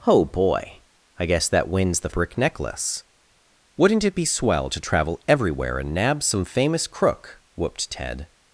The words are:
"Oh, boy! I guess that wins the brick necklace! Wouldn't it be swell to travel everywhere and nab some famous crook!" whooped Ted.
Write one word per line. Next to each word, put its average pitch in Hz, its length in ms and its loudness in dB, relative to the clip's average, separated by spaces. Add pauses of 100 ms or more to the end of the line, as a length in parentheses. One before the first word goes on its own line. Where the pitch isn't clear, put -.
"Oh, 131 180 8
boy! 90 560 -2 (380)
I 90 60 -2
guess 85 240 2
that 87 180 2
wins 90 320 0
the - 100 -6
brick - 280 -2
necklace! - 680 -4 (720)
Wouldn't 208 280 4
it 196 100 0
be 170 100 -2
swell 80 440 0
to - 100 -6
travel 80 480 -2
everywhere 71 520 0
and 71 160 -6
nab 135 280 0
some 95 220 0
famous 151 420 -2
crook!" - 540 -4 (140)
whooped - 360 -6
Ted. 65 380 -10 (240)